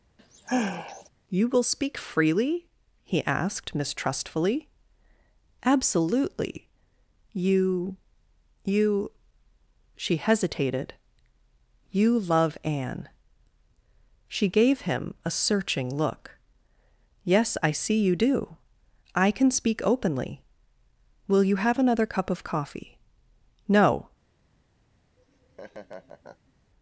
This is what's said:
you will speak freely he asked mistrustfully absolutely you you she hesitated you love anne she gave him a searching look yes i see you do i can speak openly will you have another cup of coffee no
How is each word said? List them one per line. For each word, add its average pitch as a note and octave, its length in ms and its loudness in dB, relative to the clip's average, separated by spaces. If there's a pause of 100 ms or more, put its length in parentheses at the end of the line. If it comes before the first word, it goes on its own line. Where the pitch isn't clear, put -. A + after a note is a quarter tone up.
(1300)
you G3+ 200 0
will B3 160 2
speak - 320 -4
freely G#3 720 0 (340)
he - 220 -2
asked - 500 -4
mistrustfully D#3+ 920 -4 (960)
absolutely B3 1040 0 (640)
you F#3 640 0 (680)
you G#3 460 0 (840)
she - 220 -2
hesitated C#3+ 760 -2 (960)
you A3+ 300 2
love E3 420 2
anne C#3 460 -6 (1200)
she - 220 -2
gave B3+ 320 4
him - 320 -4 (100)
a E3+ 60 -2
searching - 640 -2
look - 440 -4 (840)
yes G3+ 380 2
i D#3 100 0
see G#3+ 300 -2
you F3+ 140 2
do A#3 420 -2 (580)
i G3 160 4
can C4 180 4
speak A3+ 320 -2
openly D#3 600 -2 (840)
will G3 180 4
you G3 120 2
have A#3 220 0
another A#3 280 2
cup - 240 -4
of F3+ 140 -4
coffee - 540 -8 (680)
no G3 440 4 (2750)